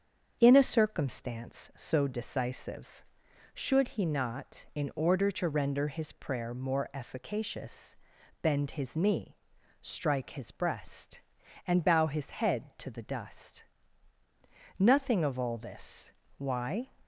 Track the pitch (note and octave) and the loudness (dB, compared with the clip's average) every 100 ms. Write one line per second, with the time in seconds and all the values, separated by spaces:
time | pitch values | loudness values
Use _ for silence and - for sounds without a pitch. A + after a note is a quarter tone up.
0 | _ _ _ _ A#3+ C4+ C4 - G#3+ - | _ _ _ _ 10 10 8 4 2 0
1 | C#3+ - - A#2 A2+ - - - - D3+ | -2 -4 -8 -8 -10 -14 -14 -14 0 2
2 | C#3+ A#2+ - C3 B2 B2+ - - B2+ - | 2 -2 -4 -2 -2 -4 -8 -8 -12 -20
3 | - _ _ - - - - C4+ C4 - | -20 _ _ -20 -20 -8 2 4 4 0
4 | F3 D3 B2 A#2+ - - - D3 C#3+ - | 0 2 0 -4 -10 -16 -8 -4 -4 0
5 | D#3+ F#3 G3+ - E3+ D3 C#3+ C#3 D3 D3+ | 2 4 2 0 0 0 0 0 -2 -2
6 | D#3 - - B2 A#2 B2 C3 C3+ - C#3 | -6 -8 -6 -4 -4 -4 -2 -2 -2 -6
7 | - C3 - G#3 A3 - G2 - - - | -8 -12 -6 -4 -4 -8 -10 -12 -16 -18
8 | - _ - _ D#3 C#3+ C#3+ - C3 D#3 | -20 _ -20 _ 0 0 -2 -4 -4 0
9 | G3+ D3+ F#2+ _ _ - _ _ - - | 2 0 -4 _ _ -20 _ _ -10 -4
10 | D#3+ C#3 - - A#2+ - F3 A2 - - | 0 0 -2 -10 -10 -4 -2 -2 -8 -10
11 | - - _ _ - - - F3+ E3 E3 | -12 -14 _ _ -20 -12 0 2 4 4
12 | D#3+ D3+ - - G#3+ B2 - - - A#2 | 2 0 -6 -2 0 0 -4 -12 -10 -10
13 | A2 B2+ G#2 - - - - _ _ _ | -6 -6 -6 -12 -12 -14 -18 _ _ _
14 | - _ _ _ _ - - - G3+ C#4+ | -20 _ _ _ _ -20 -20 4 6 6
15 | - G#3 D3+ B2+ B2 A#2 A2+ G2+ - - | 4 2 2 0 -2 -4 -8 -10 -8 -8
16 | - _ _ - C#3 B2 B2 F#3+ C4 _ | -10 _ _ -8 -2 -2 -2 -4 -6 _